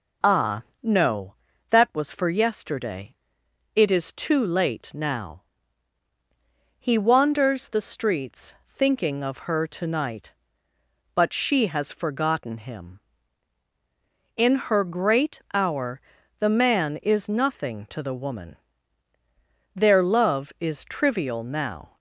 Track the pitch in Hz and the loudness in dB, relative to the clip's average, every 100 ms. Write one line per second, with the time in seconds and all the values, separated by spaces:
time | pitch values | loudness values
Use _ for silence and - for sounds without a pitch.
0 | _ _ 202 185 107 104 - _ 226 202 | _ _ 2 4 2 -4 -8 _ 0 4
1 | 147 107 98 _ _ _ _ 226 233 156 | 4 0 -6 _ _ _ _ 4 4 0
2 | 147 - 175 180 226 - - 139 120 95 | -6 -2 -2 0 0 -2 -6 -6 -4 -8
3 | 101 _ _ _ _ _ _ - 208 185 | -12 _ _ _ _ _ _ 2 4 4
4 | - - - 294 202 175 165 113 - 143 | 0 -6 0 0 2 0 0 -4 -10 -6
5 | 151 123 92 85 _ _ _ _ _ _ | -4 -2 -6 -12 _ _ _ _ _ _
6 | _ _ _ _ _ _ _ _ - 226 | _ _ _ _ _ _ _ _ 0 2
7 | 202 254 294 294 269 269 - 214 - - | 6 4 4 2 0 0 -4 -4 -2 -2
8 | 220 160 131 - - - _ - 277 262 | 0 0 -4 -10 -12 -12 _ 0 0 2
9 | 160 139 139 131 - 156 160 - 165 160 | -2 -2 -4 -6 -4 -2 -2 -4 -4 -2
10 | 135 113 - _ _ _ _ _ _ _ | -4 -6 -16 _ _ _ _ _ _ _
11 | _ - 170 - - 277 208 147 147 - | _ 0 2 2 0 2 2 0 -4 -4
12 | 160 139 156 160 117 110 110 107 87 92 | -6 -2 -2 -2 -4 -10 -10 -12 -14 -18
13 | _ _ _ _ _ _ _ _ _ _ | _ _ _ _ _ _ _ _ _ _
14 | _ _ _ - 240 262 - 208 180 175 | _ _ _ 0 2 2 2 0 0 -2
15 | 196 233 302 - _ 202 185 147 123 127 | 2 2 0 -6 _ -2 0 -2 -4 -8
16 | _ _ _ _ 214 220 254 214 151 147 | _ _ _ _ 0 2 2 2 0 -2
17 | - 214 202 214 269 - 139 110 98 - | 0 0 0 -2 -2 -4 -8 -8 -10 -8
18 | 135 127 139 113 87 - _ _ _ _ | -6 -6 -6 -8 -10 -16 _ _ _ _
19 | _ _ _ _ _ _ _ 190 214 190 | _ _ _ _ _ _ _ 0 4 6
20 | 180 226 214 139 143 - 160 151 - - | 4 2 2 0 -6 -6 -6 -6 -10 -2
21 | 285 214 135 117 117 147 135 80 - _ | 0 0 -4 -6 -6 -6 -6 -8 -16 _